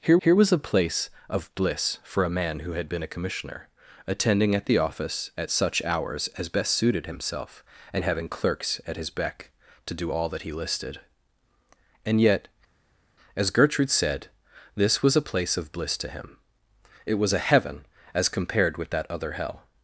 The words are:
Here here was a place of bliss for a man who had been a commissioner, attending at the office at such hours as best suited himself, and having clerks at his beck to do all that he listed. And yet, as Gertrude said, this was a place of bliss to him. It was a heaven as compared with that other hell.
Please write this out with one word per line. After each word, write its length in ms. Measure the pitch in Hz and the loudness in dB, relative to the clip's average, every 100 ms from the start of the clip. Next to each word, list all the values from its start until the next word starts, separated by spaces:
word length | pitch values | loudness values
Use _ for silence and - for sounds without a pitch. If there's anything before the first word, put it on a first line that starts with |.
Here 160 | - 175 | 4 4
here 160 | 160 | 6
was 180 | 190 208 | 6 6
a 60 | 160 | 4
place 540 | - 98 85 - - - - | 2 2 2 -2 -8 -14 -6
of 240 | 98 - | -6 -6
bliss 460 | - 92 73 - - | -2 0 0 -4 -6
for 220 | - - | -4 0
a 60 | 87 | 0
man 300 | 90 85 78 | 0 -2 -4
who 120 | 82 | -4
had 180 | 85 80 | -6 -4
been 140 | 85 | -6
a 100 | 80 | -6
commissioner, 540 | - 92 - 69 - - _ - - - | -6 -6 -6 -10 -14 -16 _ -20 -14 -6
attending 480 | 98 117 101 104 101 | 0 2 4 4 2
at 100 | - | 2
the 140 | 104 | 2
office 500 | 78 - 78 - - - | 2 -2 -6 -6 -10 -8
at 140 | 82 | -4
such 280 | - 90 - | 0 0 0
hours 440 | 82 85 - 76 - - | -2 -2 -2 -6 -8 -8
as 120 | 85 | -4
best 240 | 98 90 | -2 -2
suited 320 | - 117 95 - | 2 2 0 -4
himself, 580 | 73 - - - - _ - - | -8 -8 -8 -10 -14 _ -20 -8
and 100 | 95 | -4
having 240 | 87 82 85 | -2 -2 -6
clerks 540 | - 95 80 - - - | -2 -2 -2 -4 -6 -8
at 100 | 82 | -8
his 140 | 80 | -8
beck 400 | - 82 - - _ _ - - | -4 -6 -8 -20 _ _ -18 -12
to 80 | |
do 180 | 82 85 | -6 -4
all 160 | 78 82 | -2 -4
that 120 | 80 | -4
he 100 | 82 | -8
listed. 480 | 78 80 - 69 73 _ _ _ _ _ _ _ _ _ _ | -6 -6 -6 -8 -12 _ _ _ _ _ _ _ _ _ _
And 160 | 107 110 | 0 6
yet, 280 | 110 98 - _ _ _ _ _ _ _ _ - | 6 4 -2 _ _ _ _ _ _ _ _ -2
as 140 | 95 | 0
Gertrude 400 | - 143 - 135 | 4 4 4 0
said, 380 | - 80 69 - _ _ - - - | 0 0 -2 -8 _ _ -20 -14 0
this 260 | 101 - | 2 4
was 140 | 139 143 | 4 2
a 100 | - | 0
place 320 | 92 90 - | -4 -2 -4
of 140 | 80 | -4
bliss 260 | 87 80 - | -6 -6 -6
to 100 | - | -8
him. 300 | - - - _ _ _ _ _ - | -10 -14 -18 _ _ _ _ _ -12
It 120 | - 101 | -4 0
was 180 | 104 | 2
a 60 | 95 | 0
heaven 480 | - 139 78 71 - _ - | 4 4 4 -12 -18 _ -4
as 160 | 92 90 | -2 0
compared 480 | - 87 113 87 80 | -2 0 2 2 0
with 140 | 78 | -4
that 180 | 80 - | -6 -6
other 220 | 82 76 | -6 -6
hell. 320 | 82 73 - _ _ | -4 -6 -8 _ _